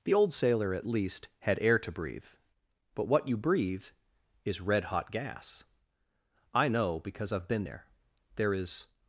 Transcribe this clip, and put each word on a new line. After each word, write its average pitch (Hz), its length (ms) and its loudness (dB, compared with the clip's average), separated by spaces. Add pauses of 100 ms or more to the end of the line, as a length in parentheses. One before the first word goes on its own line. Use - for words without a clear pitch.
"The 170 100 2
old 202 200 4
sailor 110 400 2
at 92 120 -4
least 107 420 -2 (140)
had 101 200 2
air 113 180 6
to - 120 -4
breathe. 78 340 -8 (720)
But 107 120 -2
what 135 200 2
you 123 100 0
breathe 104 480 0 (580)
is 92 160 -4
red 98 260 2
hot - 260 -4
gas - 540 -10 (880)
I 135 140 4
know 107 320 0
because 101 320 -6
I've 92 160 -4
been 107 160 0
there. - 300 -10 (440)
There 104 180 2
is - 360 -6 (180)